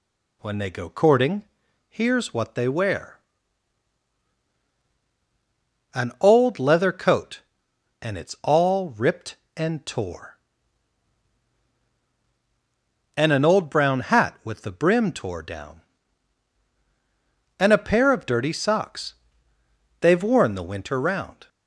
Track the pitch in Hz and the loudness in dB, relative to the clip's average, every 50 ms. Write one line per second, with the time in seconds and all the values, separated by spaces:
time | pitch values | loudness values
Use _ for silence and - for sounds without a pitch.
0 | _ _ _ _ _ _ _ _ - 104 104 101 101 95 85 - 90 82 _ - | _ _ _ _ _ _ _ _ -8 -8 -6 -4 -6 -6 -6 -10 -12 -10 _ 2
1 | - 160 143 120 127 143 196 208 - _ _ _ _ _ _ _ _ _ _ - | 4 4 6 4 4 0 0 -4 -8 _ _ _ _ _ _ _ _ _ _ -4
2 | 220 240 254 247 220 - - 117 110 - _ - 120 127 135 165 190 202 147 95 | -2 -2 -2 -2 -4 -6 -6 -6 -6 -4 _ -4 -2 -2 -2 0 -2 -2 -2 -4
3 | - - - _ _ _ _ _ _ _ _ _ _ _ _ _ _ _ _ _ | -6 -14 -20 _ _ _ _ _ _ _ _ _ _ _ _ _ _ _ _ _
4 | _ _ _ _ _ _ _ _ _ _ _ _ _ _ _ _ _ _ _ _ | _ _ _ _ _ _ _ _ _ _ _ _ _ _ _ _ _ _ _ _
5 | _ _ _ _ _ _ _ _ _ _ _ _ _ _ _ _ _ _ - 127 | _ _ _ _ _ _ _ _ _ _ _ _ _ _ _ _ _ _ -6 -6
6 | 123 120 - _ - 196 220 240 247 247 196 - 127 139 156 170 190 185 170 - | -6 -6 -4 _ 6 6 6 6 4 0 -2 -2 2 2 2 2 2 -2 -4 0
7 | - 190 147 101 - _ - - _ _ _ _ _ _ _ _ _ _ _ _ | 2 2 2 2 0 _ -20 -20 _ _ _ _ _ _ _ _ _ _ _ _
8 | - 117 101 85 82 - - _ - 131 143 160 175 185 190 196 185 165 117 101 | -12 -10 -10 -10 -12 -14 -18 _ -2 0 2 2 2 2 0 -2 -6 -8 -8 -2
9 | 113 151 170 - _ - - _ _ _ _ - 160 160 165 143 _ - - 127 | -2 -2 -2 -2 _ -20 -20 _ _ _ _ -6 -6 -6 -6 -8 _ -8 -6 -6
10 | 107 90 85 - - - - _ _ _ _ _ _ _ _ _ _ _ _ _ | -6 -6 -10 -14 -16 -20 -20 _ _ _ _ _ _ _ _ _ _ _ _ _
11 | _ _ _ _ _ _ _ _ _ _ _ _ _ _ _ _ _ _ _ _ | _ _ _ _ _ _ _ _ _ _ _ _ _ _ _ _ _ _ _ _
12 | _ _ _ _ _ _ _ _ _ _ _ _ _ _ _ _ _ _ _ _ | _ _ _ _ _ _ _ _ _ _ _ _ _ _ _ _ _ _ _ _
13 | _ _ _ 147 151 156 147 135 139 160 185 202 175 139 - 156 143 139 135 127 | _ _ _ 0 2 2 2 4 4 4 4 4 2 0 0 0 2 2 0 -2
14 | 113 - 226 240 139 85 - _ _ 113 107 - - 104 92 _ 147 175 214 247 | -2 2 2 2 2 0 -6 _ _ -12 -12 -10 -12 -14 -8 _ 0 0 2 2
15 | 226 190 139 - - 95 87 85 80 - 82 78 73 73 78 80 _ _ _ _ | 0 -2 -4 -6 -10 -8 -10 -10 -10 -12 -12 -12 -14 -16 -20 -20 _ _ _ _
16 | _ _ _ _ _ _ _ _ _ _ _ _ _ _ _ _ _ _ _ _ | _ _ _ _ _ _ _ _ _ _ _ _ _ _ _ _ _ _ _ _
17 | _ _ _ _ _ _ _ _ _ _ _ - 180 208 220 208 - - 196 226 | _ _ _ _ _ _ _ _ _ _ _ 0 4 4 4 4 2 0 0 2
18 | 262 277 262 170 - - 123 117 127 151 165 - - 208 214 202 120 - _ - | 4 2 2 0 -2 -2 -2 0 0 -2 -6 -4 -2 -2 -2 -2 -4 -8 _ -16
19 | - - - _ _ _ _ _ _ _ _ _ _ _ _ _ _ _ _ _ | -16 -16 -16 _ _ _ _ _ _ _ _ _ _ _ _ _ _ _ _ _
20 | - 170 180 175 202 214 254 254 180 117 101 95 85 85 101 98 95 - 139 131 | 4 4 4 4 2 2 2 4 2 2 0 -6 -8 -8 -8 -10 -6 -6 -4 -4
21 | 131 170 196 175 104 - - _ - _ _ _ _ | -2 -4 -4 -4 -8 -12 -16 _ -20 _ _ _ _